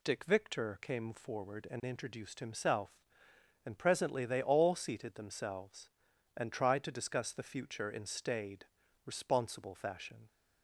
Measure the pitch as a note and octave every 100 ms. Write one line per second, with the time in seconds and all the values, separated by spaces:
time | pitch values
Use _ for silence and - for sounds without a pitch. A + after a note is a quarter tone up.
0 | - A#2+ - G#3+ - - A2 G2 - B2
1 | A2+ A2 - G#2+ G2 G#2 - B2+ B2 B2
2 | C3 A2 G#2 - A#2 A2 E3+ A#2 G2+ -
3 | _ _ - - _ _ - G#2+ F3 F3+
4 | E3+ C3 A#2+ B2+ B2+ D3 E3+ F3+ - A2
5 | A#2 G#2+ G#2 - G#2+ F#2+ G2 - - _
6 | _ _ _ - A#2 - B2+ C#3 D#3+ B2
7 | - C3+ A#2 - - C#3+ D3+ - G#2+ A2
8 | G#2 - - A#2 G2+ G2 - _ _ _
9 | - - - B2+ A#2 - G2 F#2 G#2 F#2
10 | - A2 A2 _ _ _